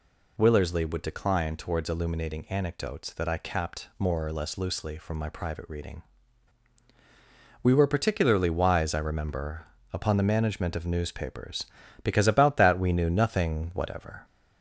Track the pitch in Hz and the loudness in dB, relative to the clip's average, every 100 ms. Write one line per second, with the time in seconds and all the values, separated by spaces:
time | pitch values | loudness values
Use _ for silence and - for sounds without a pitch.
0 | _ _ _ - 110 110 87 87 80 82 | _ _ _ 2 6 6 4 0 -2 -4
1 | 80 - 101 92 78 80 - 82 80 82 | -6 -4 0 0 0 -4 -4 -4 -2 -4
2 | 85 80 80 78 - 98 90 - 62 78 | -2 -2 -4 -8 -6 -4 -4 -6 -10 -10
3 | - - 82 82 - 98 85 - - _ | -12 -6 -4 -4 -4 -6 -6 -10 -18 _
4 | 92 82 78 78 76 - 92 - 80 78 | -2 0 -2 -4 -6 -6 -6 -6 -8 -12
5 | - 80 78 - 85 78 - 76 71 73 | -8 -8 -6 -8 -8 -8 -10 -12 -10 -14
6 | - _ _ _ _ _ _ _ _ _ | -18 _ _ _ _ _ _ _ _ _
7 | _ _ _ _ - - 123 135 143 143 | _ _ _ _ -20 0 4 6 4 4
8 | - 208 151 101 90 82 92 87 80 78 | 0 2 2 4 2 2 4 4 2 -2
9 | 78 78 78 67 73 78 - _ _ 87 | -2 -4 -4 -6 -6 -10 -16 _ _ -4
10 | 110 101 98 110 113 - 87 85 85 87 | 0 2 2 2 0 -2 -4 -2 -2 -2
11 | 87 - 65 - - - - - - - | -4 -6 -10 -10 -12 -12 -12 -16 -20 -6
12 | - 104 104 104 143 - 92 90 92 87 | 0 2 4 6 4 6 4 6 2 2
13 | 85 90 - 95 82 78 82 92 - - | 2 2 2 2 0 -2 -4 -4 -6 -8
14 | - - - _ _ _ | -12 -18 -20 _ _ _